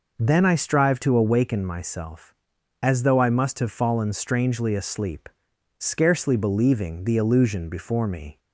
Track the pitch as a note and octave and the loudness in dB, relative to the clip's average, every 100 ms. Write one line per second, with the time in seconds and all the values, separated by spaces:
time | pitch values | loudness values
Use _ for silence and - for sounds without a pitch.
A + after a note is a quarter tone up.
0 | _ - A2+ D#3+ F#3 E3+ - D3 C#3 C3 | _ -4 2 4 4 2 2 2 2 2
1 | C#3+ B2 A2 A#2+ B2 G#2 F#2+ F2 - - | 2 2 4 2 0 -2 -4 -6 -8 -10
2 | D#2+ D#2+ - _ _ _ _ _ C3 B2+ | -10 -14 -20 _ _ _ _ _ -2 0
3 | C3 C3 B2 A#2+ C3 - A#2 - A#2 A#2 | 2 4 4 2 0 -2 -6 -2 -2 0
4 | G#2+ G2+ - B2 B2+ A#2 A2+ G2+ - - | -2 -4 -2 0 0 0 -2 -2 -4 -6
5 | G2+ C#2+ - _ _ _ _ _ - - | -6 -6 -16 _ _ _ _ _ -8 0
6 | D#3+ F3 - A#2+ G2+ G2+ B2+ A#2+ F2 E2 | 2 2 0 0 0 2 2 0 -2 -6
7 | G2 A2+ A2 B2 A#2+ G2+ E2 E2+ - A#2 | -2 0 2 2 2 0 -6 -10 -4 -2
8 | A2 E2+ D2 - _ | -2 -6 -10 -16 _